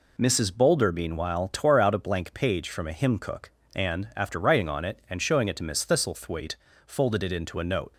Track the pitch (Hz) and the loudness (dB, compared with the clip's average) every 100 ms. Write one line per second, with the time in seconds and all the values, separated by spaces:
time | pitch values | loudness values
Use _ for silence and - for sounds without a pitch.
0 | _ - 123 - 104 101 131 170 104 85 | _ 0 2 2 0 4 4 6 4 2
1 | 82 80 87 85 92 - 151 139 101 104 | -4 -2 -2 -2 -4 0 4 6 6 2
2 | 92 95 87 - 135 90 - - 80 80 | 0 -2 -2 -2 -2 0 -4 -8 -8 -2
3 | 135 107 - - - _ _ - 95 85 | 0 0 -4 -10 -12 _ _ -4 -2 -2
4 | 110 - 98 80 107 156 80 73 87 - | -6 -6 -6 0 2 2 2 -4 -6 -8
5 | _ 90 - 151 104 - 80 71 - 170 | _ -6 0 0 0 -2 -4 -4 0 0
6 | - 82 - 82 76 - _ _ _ - | 0 -8 -8 -8 -6 -12 _ _ _ -2
7 | 131 107 95 90 82 - 85 90 69 | 0 0 -2 -4 -4 -4 -2 -2 -4